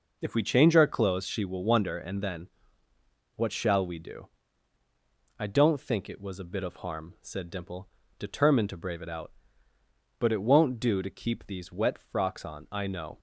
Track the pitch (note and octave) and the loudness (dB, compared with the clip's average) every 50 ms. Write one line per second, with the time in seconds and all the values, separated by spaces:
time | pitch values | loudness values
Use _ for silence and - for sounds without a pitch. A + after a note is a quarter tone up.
0 | _ _ _ _ - - - A#2 G2+ - - B2+ C#3+ E3+ D3+ E3 D3+ D3 - - | _ _ _ _ -8 -2 -2 -2 -2 2 6 6 6 8 8 6 4 4 2 0
1 | A2 G2 F2+ F#2 - - - - G2+ F2+ F#2 F2+ F#2 G#2+ A#2 A2+ G2+ F2 E2 E2+ | 2 2 2 0 -4 -4 -4 -4 -4 -2 -4 -2 2 2 4 4 2 0 -4 -6
2 | - E2 G2 G2+ G2 G2 F2+ D#2+ F2 - _ _ _ _ _ _ _ _ _ _ | -6 -6 -6 -4 -4 -4 -6 -8 -12 -14 _ _ _ _ _ _ _ _ _ _
3 | _ _ _ _ _ _ _ - A2+ - - - - A2+ G2+ G2 F#2 F2 E2+ E2 | _ _ _ _ _ _ _ -4 -4 -2 -2 -2 0 2 2 2 2 -2 -6 -10
4 | E2+ - G#1+ - - _ _ _ _ _ _ _ _ _ _ _ _ _ _ _ | -10 -12 -14 -14 -16 _ _ _ _ _ _ _ _ _ _ _ _ _ _ _
5 | _ _ _ _ _ _ _ - A2 G#2 G2 C#3 C#3+ D#3+ D#3 - - - B2 G2+ | _ _ _ _ _ _ _ -8 -8 0 4 4 6 6 4 0 -2 -2 -2 -2
6 | - - F#2 - G2 G2 F#2+ F2 F#2 E2+ F#2 G2 F2+ F2+ - - - F2+ D#2+ D#2 | -2 -6 -12 -10 -8 -10 -8 -8 -10 -6 -6 -4 -4 -6 -8 -6 -8 -6 -6 -6
7 | D#2+ E2 G2 _ _ - - G2 F2+ E2+ - F2+ E2+ - F2+ F#2 F#2 _ _ _ | -10 -12 -18 _ _ -8 -8 -8 -8 -6 -8 -10 -8 -8 -10 -12 -12 _ _ _
8 | _ _ _ _ - G2+ - - C#3+ D3+ C#3+ B2 G#2 G2 G2 E2+ E2 F#2 E2+ E2 | _ _ _ _ -10 -10 0 4 4 6 6 4 2 0 -4 -8 -6 -6 -6 -6
9 | F2 E2 E2 E2 D#2+ - - - _ _ _ _ _ _ _ _ _ _ _ _ | -8 -8 -8 -8 -10 -12 -16 -20 _ _ _ _ _ _ _ _ _ _ _ _
10 | _ _ _ _ A#2+ A2+ A2 G2 G#2 A#2 C#3 D3+ E3 B2+ B2+ A2 A#2+ A#2+ G#2 F#2+ | _ _ _ _ 0 0 2 0 4 6 6 6 6 4 0 0 0 2 2 2
11 | F2+ F#2+ - - - A#2 A#2 A2+ - - G2 F2+ E2+ - F#2 F#2 G#2+ A2+ - - | 0 -4 -8 -6 -4 -4 -4 -4 -6 -10 -8 -8 -8 -10 -4 0 0 0 0 -2
12 | _ _ - G#2+ F#2+ F#2 - - - F2 D2+ D2 D#2+ _ - G2+ G2+ G2 F#2+ F2 | _ _ -2 -2 -2 -2 -4 -6 -12 -12 -12 -12 -14 _ -6 -6 -4 -4 -4 -6
13 | D#2+ D#2 - - | -8 -10 -10 -14